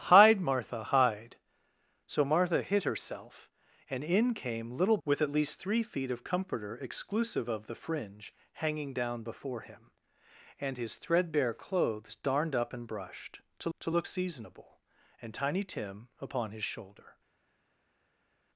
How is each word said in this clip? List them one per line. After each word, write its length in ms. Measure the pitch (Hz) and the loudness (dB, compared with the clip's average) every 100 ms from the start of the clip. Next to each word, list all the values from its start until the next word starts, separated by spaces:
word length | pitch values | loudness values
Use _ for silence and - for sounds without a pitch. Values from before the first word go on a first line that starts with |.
"Hide, 360 | - 185 220 208 | 10 10 10 8
Martha, 420 | 151 131 113 117 | 2 0 -2 -6
hide!" 520 | 107 135 123 107 120 - _ _ _ _ _ _ | 2 6 6 4 -10 -20 _ _ _ _ _ _
So 200 | - - | -4 0
Martha 380 | 139 160 175 160 | 2 4 4 2
hid 200 | 113 202 | 2 0
herself, 680 | 151 110 - 101 110 - - _ _ _ _ | 2 -2 -4 -8 -10 -20 -20 _ _ _ _
and 160 | 131 | -6
in 300 | 151 190 247 | 0 2 2
came 380 | 226 127 113 113 | 0 -4 -4 -6
little 260 | 123 196 208 | 0 2 2
With 180 | - 143 | 2 2
at 100 | 147 | 2
least 280 | 147 147 - | 2 0 -2
three 240 | 185 226 | -2 -2
feet 280 | 220 139 131 | 0 -4 -2
of 120 | 120 | -4
comforter 540 | - 180 185 120 104 120 | -2 -4 -2 -6 -6 -8
exclusive 720 | 131 - - 214 226 139 117 | -6 -6 -2 -2 0 -2 -2
of 160 | 110 | -4
the 100 | - | -6
fringe 600 | 117 - 160 104 104 - _ _ | -10 -4 -4 -4 -10 -18 _ _
hanging 400 | - 156 151 143 | -6 -4 -4 -4
down 300 | 127 120 120 | -2 -2 -4
before 380 | 113 - 139 120 | -6 -8 -6 -8
him; 320 | - 107 113 _ _ _ _ - - - | -10 -20 -20 _ _ _ _ -20 -20 -8
and 160 | 139 127 | -6 -4
his 200 | 113 - | -6 -8
threadbare 580 | - 170 175 156 127 | 2 2 4 0 0
clothes 640 | 113 - 190 139 107 - - | -2 -4 0 2 0 -8 -4
darned 380 | 139 139 160 | 0 0 0
up 160 | 131 120 | 0 -2
and 160 | 123 117 | -6 -8
brushed, 540 | 107 92 - - - _ _ | -8 -8 -12 -16 -18 _ _
to 140 | 165 - | -6 -4
to 140 | - | -2
look 160 | 170 | -2
seasonable; 760 | - - 185 139 98 104 - _ _ _ _ _ | -2 -4 -4 -6 -12 -14 -20 _ _ _ _ _
and 140 | 113 | -10
Tiny 300 | 107 139 175 | -2 -2 -2
Tim 440 | 196 139 104 98 123 _ | -4 -6 -6 -10 -18 _
upon 320 | 135 131 110 | -6 -4 -4
his 100 | 107 | -6
shoulder. 520 | 104 - 98 98 - - _ _ _ _ _ _ _ _ _ _ _ _ _ | -8 -8 -12 -18 -20 -20 _ _ _ _ _ _ _ _ _ _ _ _ _